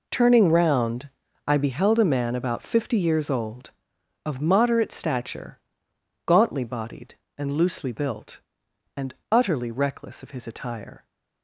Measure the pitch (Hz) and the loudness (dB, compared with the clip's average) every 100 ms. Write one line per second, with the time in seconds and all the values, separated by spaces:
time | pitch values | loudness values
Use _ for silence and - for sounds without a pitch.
0 | _ - 240 240 185 170 170 135 117 120 | _ 2 6 6 6 4 4 2 0 -2
1 | 139 _ _ _ - 147 139 127 202 220 | -8 _ _ _ -2 0 0 0 2 4
2 | 196 131 120 123 127 117 - 226 - 220 | 4 2 0 -2 -2 -4 0 -2 0 0
3 | 170 156 147 131 110 120 - _ _ _ | 2 0 0 -2 -4 -10 -18 _ _ _
4 | _ _ 151 131 151 196 240 233 220 - | _ _ -8 -4 2 2 4 2 -2 -4
5 | 165 127 - - - - _ _ _ _ | -2 -2 -4 -10 -12 -16 _ _ _ _
6 | _ _ - 175 226 143 117 120 113 - | _ _ 2 4 4 -2 -4 -6 -8 -12
7 | - - _ - 143 147 180 - 131 113 | -18 -20 _ -8 -4 0 0 0 -8 -4
8 | 143 110 - - _ _ _ _ _ - | -4 -6 -12 -20 _ _ _ _ _ -8
9 | 135 - _ 233 240 139 120 117 139 - | -8 -10 _ 2 2 -2 -2 -2 -2 -2
10 | 123 - 135 131 120 - 123 117 - - | -14 -14 -12 -10 -10 -10 -8 -8 -10 -16
11 | _ _ _ _ | _ _ _ _